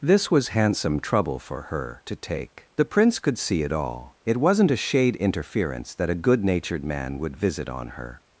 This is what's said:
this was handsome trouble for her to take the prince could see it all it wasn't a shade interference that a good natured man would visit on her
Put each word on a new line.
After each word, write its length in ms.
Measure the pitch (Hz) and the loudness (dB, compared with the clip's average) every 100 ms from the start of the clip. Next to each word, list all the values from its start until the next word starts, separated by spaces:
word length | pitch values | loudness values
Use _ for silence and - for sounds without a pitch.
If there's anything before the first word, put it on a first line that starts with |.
this 280 | 143 196 - | 4 2 4
was 260 | 156 123 110 | 2 2 2
handsome 420 | 107 - 82 73 | 2 2 0 -2
trouble 380 | - 110 76 65 | 2 0 0 -4
for 260 | - 67 - | -8 -12 -6
her 320 | 78 64 60 | -6 -6 -12
to 100 | - | -12
take 500 | - - 71 60 - _ | -12 -6 -6 -6 -16 _
the 100 | - | -2
prince 340 | 143 202 233 - | 0 4 4 4
could 180 | - 117 | -2 -2
see 240 | - 85 | -2 0
it 100 | 73 | 0
all 460 | 78 67 60 62 _ | -2 -4 -8 -14 _
it 120 | - 120 | -4 2
wasn't 340 | 151 202 185 | 2 4 4
a 40 | |
shade 400 | 123 - 135 127 104 | 2 0 2 2 2
interference 760 | 98 85 76 110 82 62 60 | 0 0 -4 -2 -2 -4 -10
that 160 | - 87 | -4 -2
a 60 | |
good 280 | 85 101 123 | 2 2 4
natured 400 | 98 90 - 82 | 4 0 -2 -4
man 360 | 71 73 65 69 | -4 -4 -6 -6
would 180 | 78 69 | -6 -2
visit 320 | 101 76 64 | -2 -2 -8
on 200 | 64 60 | -8 -10
her 340 | 60 60 60 _ _ | -12 -14 -14 _ _